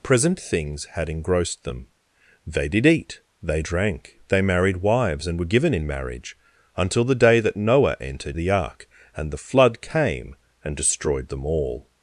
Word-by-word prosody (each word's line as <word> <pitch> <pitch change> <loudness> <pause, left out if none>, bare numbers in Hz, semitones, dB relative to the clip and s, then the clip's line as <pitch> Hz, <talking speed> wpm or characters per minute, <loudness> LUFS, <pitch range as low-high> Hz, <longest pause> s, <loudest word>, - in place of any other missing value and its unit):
Present 165 +8 +3
things 75 -2 -5
had 85 0 -6
engrossed 85 +2 -2
them. - - -10 0.6
"They 70 - -3
did 105 - +1
eat, 160 -1 +3 0.2
they 75 +1 -2
drank, 90 +5 -4
they 95 - +3
married 95 0 +2
wives, 100 - 0
and 85 0 -4
were 90 - -2
given 125 - +2
in 75 -3 -4
marriage, 65 -4 -8 0.4
until 95 +7 +1
the 135 +2 +2
day 115 -1 +7
that 110 - -1
Noah 105 +2 +3
entered 65 +4 -9
the 85 +3 -4
ark, 95 -8 -2 0.3
and 75 -1 -7
the 75 - -7
flood 120 - +3
came 115 - -2 0.3
and 75 - -6
destroyed 65 -2 0
them 70 0 -8
all." 75 -5 -4
90 Hz, 170 wpm, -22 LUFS, 75-115 Hz, 0.6 s, day